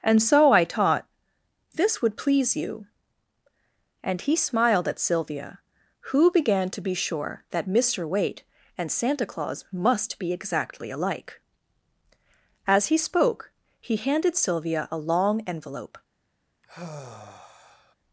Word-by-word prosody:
And 220 0 +5
so 290 +6 +7
I 175 - +8
taught 165 - +1 0.7
this 410 +7 +1
would 225 -3 0
please 275 -3 +2
you," 210 -2 -6 1.2
and 185 -1 -3
he 285 - +1
smiled 230 - +2
at - - -3
Sylvia, 155 -4 -3 0.5
who 310 +6 +5
began 205 - +2
to - - -8
be 190 -2 -3
sure 160 -4 -4
that 175 +2 -3
Mister 220 -3 +1
Waite 195 +6 -2 0.3
and - - -4
Santa 250 -1 0
Claus - - -7
must 215 +4 0
be 180 -2 -4
exactly 180 -4 -4
alike. - - -6 1.3
As 195 +1 +4
he 320 - +3
spoke 350 +9 0 0.3
he 225 - -2
handed 310 - 0
Sylvia 165 - -1
a 165 - -4
long 180 +7 0
envelope. 175 -7 -10
210 Hz, 120 wpm, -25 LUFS, 175-275 Hz, 1.3 s, I